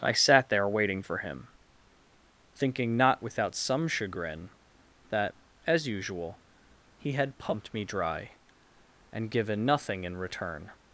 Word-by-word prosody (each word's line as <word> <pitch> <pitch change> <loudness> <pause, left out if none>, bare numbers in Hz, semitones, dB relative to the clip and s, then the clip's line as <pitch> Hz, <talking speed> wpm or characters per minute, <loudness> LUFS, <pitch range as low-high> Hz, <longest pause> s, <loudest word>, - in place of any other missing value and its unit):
I - - +3
sat 135 -2 +8
there 100 -1 +3
waiting 100 -2 +1
for 95 - -5
him, 65 -3 -7 1.2
thinking 130 -4 0
not 130 +1 +6
without - - -2
some 135 +5 +1
chagrin, 90 - -4 0.6
that, - - 0 0.3
as 165 -3 +3
usual, 95 -6 -6 0.6
he 145 - -4
had 135 0 -1
pumped 105 - -5
me 105 -2 -4
dry, - - -3 0.8
and 110 0 -6
given 110 -1 0
nothing 140 -9 +1
in 90 0 -7
return. 90 0 -7
110 Hz, 130 wpm, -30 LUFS, 95-130 Hz, 1.2 s, sat